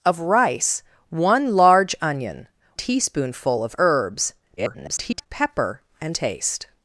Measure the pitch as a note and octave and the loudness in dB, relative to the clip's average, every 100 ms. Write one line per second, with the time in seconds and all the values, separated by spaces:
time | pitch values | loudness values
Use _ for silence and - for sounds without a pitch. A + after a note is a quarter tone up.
0 | F3+ E3+ E3 A3 A3+ B2+ - - _ _ | 0 0 0 2 2 0 -4 -4 _ _
1 | _ D#3+ F3 B3 C#4 F#3+ F3+ F#3 F#3+ - | _ -2 2 2 2 6 8 8 4 -2
2 | D#3+ C#3 A2+ C#2 A2 _ _ - - B3+ | -4 -4 -6 -10 -16 _ _ -12 -4 -2
3 | - D3 B2+ A#2+ C#3 A#2+ A2+ - F3 C#3+ | -2 -2 -4 -2 0 0 -2 0 2 2
4 | F#2+ G#2 - _ _ - - - - - | 0 -4 -6 _ _ -6 -6 -6 -10 -8
5 | - - _ - - - G2 A2+ _ _ | -6 -8 _ -4 -4 0 -4 -4 _ _
6 | D#3 E3 B2 E2+ - - - _ | -8 -4 -4 -2 -6 -6 -12 _